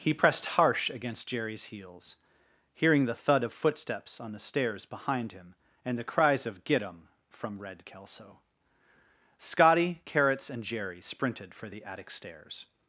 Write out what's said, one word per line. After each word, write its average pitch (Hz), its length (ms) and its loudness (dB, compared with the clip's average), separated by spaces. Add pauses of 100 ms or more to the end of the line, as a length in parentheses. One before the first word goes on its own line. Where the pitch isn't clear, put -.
He 151 140 0
pressed - 320 4 (100)
harsh 151 320 4
against 120 380 -8
Jerry's 110 380 -6
heels, 92 520 -16 (560)
hearing 151 320 4
the 117 80 -2
thud 139 300 2
of 117 100 -6
footsteps - 680 -4
on 117 120 -10
the 107 80 -10
stairs 113 440 -4
behind 117 480 -4
him 92 220 -20 (320)
and 123 100 -2
the 117 80 -6
cries 143 440 2
of 98 160 -10
"Get 139 180 2
'em" 85 280 -12 (200)
from 104 320 -10
Red 95 240 -14
Kelso. 98 540 -14 (960)
Scotty, 170 680 4
Carrots, 135 440 2
and 120 140 -8
Jerry 98 380 -6
sprinted 101 540 -6
for - 140 -14
the 101 160 -14
attic 95 280 -14
stairs. - 540 -12 (220)